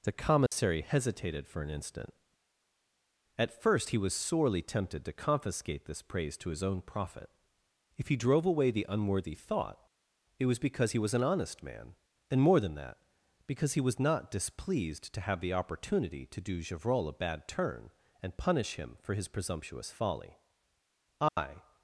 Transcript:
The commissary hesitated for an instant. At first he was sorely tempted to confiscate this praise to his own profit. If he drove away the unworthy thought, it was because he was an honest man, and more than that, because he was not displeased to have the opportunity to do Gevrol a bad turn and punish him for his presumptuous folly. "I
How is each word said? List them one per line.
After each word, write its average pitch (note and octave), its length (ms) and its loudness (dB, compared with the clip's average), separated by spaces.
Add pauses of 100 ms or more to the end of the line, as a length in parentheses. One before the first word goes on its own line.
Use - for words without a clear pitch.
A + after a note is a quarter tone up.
The G#2 80 0
commissary A#2+ 680 4
hesitated F2+ 640 -2
for - 160 -6
an D2 80 -4
instant. - 440 -8 (1200)
At - 240 -2
first G#3 280 4
he A#2 80 2
was G2 160 2
sorely C3+ 480 2
tempted F2+ 440 -2
to D#2 80 -6
confiscate F#2 720 -2
this D2+ 160 -10
praise D#2+ 360 -4
to - 120 -6
his D#2 140 -2
own F#2+ 180 0
profit. - 480 -8 (680)
If C#3 100 -4
he D3 80 4
drove C3 300 4
away D3+ 260 4
the G#2 160 0
unworthy G2 480 0
thought, D2 520 -6 (500)
it C3 80 0
was B2 120 4
because C3 360 0
he A#2 60 2
was G#2+ 140 2
an B2 100 4
honest E3 380 -2
man, A#1+ 340 -12 (360)
and C3 100 4
more D#3+ 200 8
than E2+ 140 -4
that, C#2 220 -10 (480)
because C#3+ 280 -2
he D3 80 2
was B2+ 180 2
not D3 320 2
displeased G2 840 -4
to - 80 -4
have F#2 200 -2
the F2+ 120 -2
opportunity F2+ 760 -2
to - 120 -10
do F2+ 220 -4
Gevrol F2+ 480 -2
a D2+ 40 -8
bad E2 340 -4
turn E2+ 420 -4 (320)
and F#2+ 160 -8
punish D#3 380 0
him B1 260 -10
for G2+ 140 -4
his G2+ 120 -4
presumptuous D#2+ 640 -8
folly. E2+ 460 -4 (840)
"I D#2+ 440 0 (200)